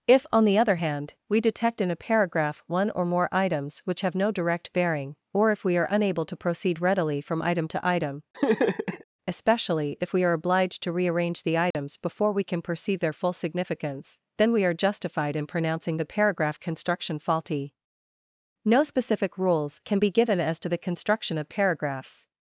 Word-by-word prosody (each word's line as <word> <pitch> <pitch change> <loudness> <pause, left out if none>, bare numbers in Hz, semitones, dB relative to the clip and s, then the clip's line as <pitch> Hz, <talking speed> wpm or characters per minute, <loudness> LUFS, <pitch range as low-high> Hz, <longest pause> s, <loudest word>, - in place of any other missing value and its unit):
If, 260 +3 +8
on 225 -1 +7
the 205 -1 +5
other 215 -5 +5
hand, 150 -3 -4
we 215 +2 +3
detect 230 0 +1
in 180 - 0
a 170 - -1
paragraph 170 -8 0
one 185 +5 +1
or 180 - -1
more 175 0 +1
items 160 -6 -1
which 180 -1 -2
have 185 -1 -1
no 200 +3 +2
direct 170 -3 -2
bearing, 155 -5 -1 0.2
or 215 +2 +5
if 210 - -4
we 180 -2 +2
are 170 - +2
unable 195 -5 +1
to 180 - -9
proceed 175 0 -1
readily 175 -6 +1
from 160 +2 -4
item 170 -2 0
to 180 - -3
item, 150 -5 -1 1.0
especially 175 -6 +1
if 180 +1 -5
we 185 -1 +3
are 175 -1 +4
obliged 180 +3 +1
to 175 - -2
rearrange 175 -1 0
the 165 -1 +1
items 155 -4 -1
before 210 +4 -1
we 200 -1 -1
can 175 -1 -3
perceive 180 +3 -2
their 160 -3 0
full 180 +3 -2
significance, 165 -5 -5 0.2
then 215 +2 +5
we 210 -4 +3
are 175 - +3
justified 170 -5 -1
in 150 -1 -2
pronouncing 165 0 -2
the 160 - -2
paragraph 165 -6 +1
construction 170 -1 -3
faulty. 150 -3 -2 0.9
No 240 +7 +6
specific 230 - -1
rules 165 -6 0
can 205 -2 +1
be 205 0 +3
given 220 -1 +3
as 165 -1 0
to 175 - -4
the 175 - 0
construction 180 0 -1
of 150 -1 -5
paragraphs. 150 -10 -2
175 Hz, 185 wpm, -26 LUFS, 160-195 Hz, 1.0 s, If